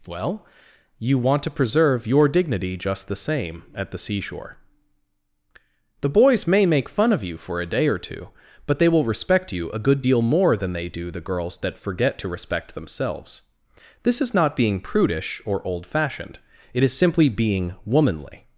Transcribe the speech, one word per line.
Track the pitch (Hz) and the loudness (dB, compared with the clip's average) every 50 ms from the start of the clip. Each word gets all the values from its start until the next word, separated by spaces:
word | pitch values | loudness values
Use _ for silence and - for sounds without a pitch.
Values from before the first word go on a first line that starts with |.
| _ | _
Well, | 90 87 87 95 139 214 214 _ _ _ _ _ _ _ _ _ _ _ | -12 -8 -6 -4 -6 -6 -8 _ _ _ _ _ _ _ _ _ _ _
you | _ 113 123 139 | _ -2 0 0
want | 131 120 131 139 151 - | 2 2 2 0 2 -2
to | 156 | -4
preserve | - - 135 110 113 156 160 147 131 120 - | -2 -2 -2 2 4 4 4 4 2 0 0
your | 107 131 147 151 | 2 4 4 4
dignity | 143 143 180 180 156 117 90 92 92 92 | 4 4 0 0 0 -2 -2 -2 -4 -6
just | 87 - 95 95 - - | -4 -4 -4 -4 -4 -4
the | - 98 | -4 -4
same | - - - 156 139 98 82 82 87 - - - | -2 -2 -2 -2 -2 -4 -6 -8 -12 -16 -14 -8
at | - 98 - | -8 -8 -6
the | - | -4
seashore. | 90 - - 104 98 90 - - - - - - - _ _ _ _ _ _ _ _ _ _ _ _ _ _ _ _ _ _ _ - _ _ _ _ _ _ _ _ | -6 -4 -2 -4 -4 -4 -6 -10 -12 -12 -14 -18 -20 _ _ _ _ _ _ _ _ _ _ _ _ _ _ _ _ _ _ _ -20 _ _ _ _ _ _ _ _
The | - 139 | -4 2
boys | 143 202 247 277 262 - - | 6 6 6 6 6 4 2
may | 165 185 208 202 | 2 4 4 4
make | 175 160 139 - - | 4 2 2 0 -2
fun | - - 214 240 226 | 0 0 2 2 2
of | 113 104 | 0 -2
you | 90 82 | -6 -8
for | 82 - - 87 87 | -8 -8 -6 -6 -4
a | 87 | -4
day | 85 95 120 156 | -2 -2 0 0
or | 147 104 87 | 0 0 -2
two, | - - - - - - _ _ _ _ - - - | -6 -10 -12 -12 -12 -16 _ _ _ _ -20 -14 -4
but | - 143 - | -4 0 2
they | 170 170 | 2 4
will | 165 156 135 | 4 4 2
respect | 113 107 - - - 185 180 180 - 95 | 2 0 -2 2 2 0 0 0 -4 -6
you | 87 85 - | -6 -6 -6
a | - 110 | -6 0
good | 107 131 143 139 | 2 2 2 4
deal | 127 127 127 120 | 4 2 4 4
more | 117 117 139 175 190 165 120 | 4 4 2 4 4 2 2
than | 101 101 92 | 2 0 -4
they | 90 85 87 87 | -4 -4 -6 -6
do | - 87 85 87 | -6 -8 -8 -8
the | 85 90 | -8 -10
girls | 80 - 92 87 85 90 - - | -6 -4 -4 -4 -4 -4 -6 -4
that | - 92 87 - | -6 -6 -6 -6
forget | - 104 92 87 120 135 - - | -8 -8 -2 0 -2 -2 -2 -4
to | - 92 | -6 -6
respect | 85 85 - - 87 85 - - - | -4 -6 -4 -4 -4 -6 -6 -8 -14
themselves. | 78 82 - - - 135 113 76 69 - - - - _ _ _ _ _ _ _ - - - _ _ _ | -12 -8 -8 -6 -4 -4 -4 -6 -6 -8 -12 -12 -14 _ _ _ _ _ _ _ -20 -20 -20 _ _ _
This | 240 240 - | 0 2 2
is | 269 233 - | 0 0 2
not | 190 165 143 - | 2 0 2 0
being | - 120 107 101 90 | 0 0 0 0 -2
prudish | - - - 214 196 113 82 80 - - - - - | -6 -2 0 2 2 2 0 -4 -6 -8 -10 -10 -6
or | 110 98 95 - | -4 -4 -4 -2
old | 95 90 85 90 | -4 -6 -6 -8
fashioned, | - - 156 156 135 - - - - - - _ _ _ _ _ _ | -4 -4 -4 -2 -2 -6 -10 -12 -14 -14 -20 _ _ _ _ _ _
it | - 123 | 0 2
is | 135 123 - | 2 2 4
simply | - 180 175 165 - 160 139 | 4 2 2 4 4 4 4
being | 104 95 117 107 98 95 90 87 - - - | 4 2 0 2 2 0 -2 -4 -6 -10 -6
womanly. | 104 117 151 156 117 85 78 69 - - - _ _ _ | 0 2 4 4 2 0 -2 -10 -14 -18 -20 _ _ _